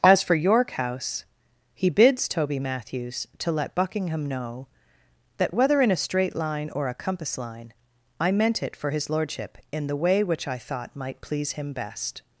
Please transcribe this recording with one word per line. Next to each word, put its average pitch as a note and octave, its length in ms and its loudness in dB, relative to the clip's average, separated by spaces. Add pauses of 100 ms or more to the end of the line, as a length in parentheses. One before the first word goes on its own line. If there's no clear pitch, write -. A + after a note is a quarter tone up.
"As F#3+ 200 8
for - 100 0
York F#3+ 380 4
House," - 540 -6 (500)
he F3+ 160 2
bids B3 360 6
Toby D3 300 -2
Matthews C3 720 -6 (100)
to - 140 -2
let D#3 240 -2
Buckingham F3 500 -2
know, B2+ 420 -6 (720)
"that - 160 0
whether C#4 260 4
in A#3+ 120 4
a F#3 40 4
straight F#3+ 400 -2
line D3+ 360 -2
or C#3+ 160 -2
a B2 80 -4
compass - 420 -6
line, A#2 360 -10 (460)
I F3+ 120 2
meant A3 320 2
it - 120 -6
for - 140 -4
his D3 200 -2
Lordship, D3+ 500 -4 (120)
in D3+ 160 -4
the C#3+ 80 -2
way F3+ 280 2
which F3 240 -2
I C3 100 -4
thought - 380 -8
might C3+ 260 -8
please D3 300 -4
him C#3+ 200 -6
best." - 520 -8 (160)